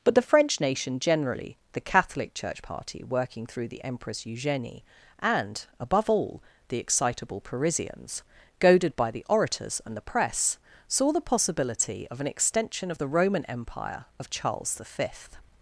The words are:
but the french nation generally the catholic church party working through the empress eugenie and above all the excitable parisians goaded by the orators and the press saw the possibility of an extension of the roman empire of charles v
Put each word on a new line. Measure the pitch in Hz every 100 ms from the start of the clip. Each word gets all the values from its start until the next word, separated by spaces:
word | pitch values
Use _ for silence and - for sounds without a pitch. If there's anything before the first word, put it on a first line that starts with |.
but | -
the | 240
french | 240 302 294 -
nation | 139 135 - 127
generally | 170 160 135 110 - - _
the | -
catholic | - 190 - 143 110
church | - 95 73
party | - - - - 117
working | 123 127 -
through | 113 - 117
the | 110
empress | 131 123 - 107
eugenie | 117 113 147 139 117 - - - - -
and | 214 208 101 107 - _
above | 123 196 220
all | 214 113 - - _ _
the | 120
excitable | - - 123 120 - 98
parisians | - 127 160 160 - - 62 - _ - - _
goaded | 180 185 170
by | - 117
the | 113 -
orators | 214 156 - 110 -
and | - -
the |
press | - 240 135 - - - _ - _
saw | - 269
the | 311
possibility | - 240 - 165 127 113 - 101 -
of | 123
an | 143
extension | - - 220 226 - 185
of | 165
the | 139
roman | 165 190 190 -
empire | 123 117 - 52 - - -
of | -
charles | - 123 - - -
v | - - - - - - - _